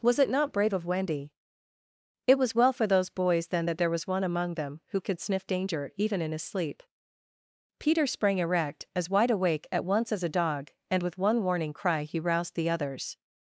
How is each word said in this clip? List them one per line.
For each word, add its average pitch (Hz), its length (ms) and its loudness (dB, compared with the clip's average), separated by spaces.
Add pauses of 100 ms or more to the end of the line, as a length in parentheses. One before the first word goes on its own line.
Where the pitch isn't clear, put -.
Was 233 160 2
it 277 120 4
not 277 220 0
brave 202 220 0
of 175 120 -4
Wendy? 170 480 -4 (920)
It 262 120 8
was 262 180 0
well 247 180 4
for 226 140 0
those 185 220 4
boys 175 380 0
then 170 200 -2
that 165 120 -2
there 170 120 0
was 165 180 -2
one 190 160 -2
among 175 320 -2
them 147 320 -6
who 190 140 -2
could 180 180 -4
sniff - 280 -4
danger 185 500 -4
even 202 240 0
in 160 100 -2
his 160 120 -6
sleep. - 400 -6 (960)
Peter 311 280 4
sprang 196 320 0
erect, 170 560 -2
as 175 140 -2
wide 208 220 2
awake 180 400 0
at 185 140 -2
once 208 260 0
as 185 120 -2
a 175 60 -2
dog, 156 420 -2 (200)
and 185 100 2
with 175 160 -4
one 208 260 0
warning 175 300 -2
cry 160 300 -2
he 156 160 -4
roused 170 360 -2
the 165 140 0
others. 147 480 -4 (260)